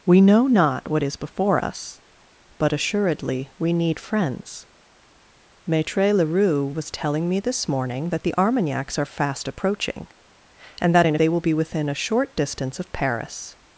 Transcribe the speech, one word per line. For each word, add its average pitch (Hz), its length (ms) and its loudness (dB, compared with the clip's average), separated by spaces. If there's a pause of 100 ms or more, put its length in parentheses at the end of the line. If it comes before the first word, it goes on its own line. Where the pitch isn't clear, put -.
We 180 140 8
know 208 280 8
not 160 420 2
what 151 140 0
is 139 120 -4
before 185 480 -2
us, - 380 -10 (560)
but 151 160 0
assuredly 156 840 -2
we 170 120 0
need 170 280 0
friends. - 680 -4 (1040)
Maître 180 440 2
Leroux 165 540 2
was 143 220 -8
telling 156 400 -4
me 185 100 0
this 247 280 -4
morning 131 420 -4
that 165 140 -4
the 170 140 -2
Armagnacs 180 600 0
are 147 80 0
fast - 420 -4
approaching, - 600 -4 (760)
and 170 140 2
that 170 120 6
in 156 100 2
a 151 40 -2
they 160 120 4
will 170 120 0
be 165 140 0
within 156 340 -2
a 143 60 -4
short 240 420 -4
distance 139 420 -4
of - 140 -8
Paris. - 640 -6 (220)